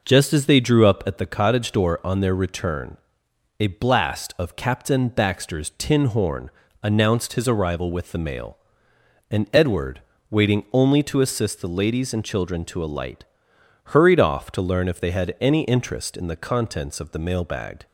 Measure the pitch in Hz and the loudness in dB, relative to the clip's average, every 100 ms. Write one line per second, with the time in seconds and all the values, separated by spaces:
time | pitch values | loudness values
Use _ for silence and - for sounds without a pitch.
0 | - 127 139 151 139 139 120 117 107 95 | 6 4 6 0 4 4 6 6 6 4
1 | - - 92 - 104 123 113 110 90 85 | -4 -6 -8 0 0 0 0 0 0 -2
2 | 90 95 95 92 92 - 92 73 60 76 | -2 0 0 0 -2 -4 -6 -4 -8 -16
3 | _ _ _ _ _ _ 107 85 123 123 | _ _ _ _ _ _ -4 -2 2 2
4 | 76 - - - 90 - 123 123 - 131 | 2 -6 -12 -8 -8 -4 -4 -4 0 0
5 | 127 113 101 90 - 80 80 _ - 151 | 0 0 -2 -2 -8 -8 -8 _ 0 2
6 | 139 110 90 65 64 _ _ _ 104 107 | 2 0 -2 -4 -10 _ _ _ 0 2
7 | 107 117 - - 120 110 87 85 87 87 | 4 2 -2 -4 0 0 0 -2 -4 -4
8 | - 85 80 62 57 - _ _ _ _ | -6 -6 -6 -8 -12 -16 _ _ _ _
9 | _ _ _ 107 107 - 151 92 65 65 | _ _ _ -4 2 2 4 0 -4 -10
10 | _ _ _ 107 104 104 - 131 135 143 | _ _ _ 2 4 2 2 2 4 4
11 | 143 139 127 - 107 - 90 87 104 123 | 2 0 0 -2 -4 -4 -6 -2 0 0
12 | 131 113 - 104 87 85 82 92 80 73 | -4 -6 -4 -4 -2 -4 -6 -6 -6 -6
13 | 64 - _ _ _ _ _ _ - 143 | -8 -12 _ _ _ _ _ _ 0 4
14 | 175 170 87 69 - - 90 92 90 87 | 6 6 4 0 -6 -6 -2 0 0 -2
15 | 87 92 90 - 127 156 - 123 - - | -2 -2 -4 -2 0 0 0 -2 -2 -10
16 | - - 87 80 - 120 113 - 71 - | -10 -10 -8 -8 -4 -4 -4 -6 -8 -10
17 | 73 80 85 90 85 65 52 - - | -10 -6 -4 -4 -4 -8 -10 -14 -20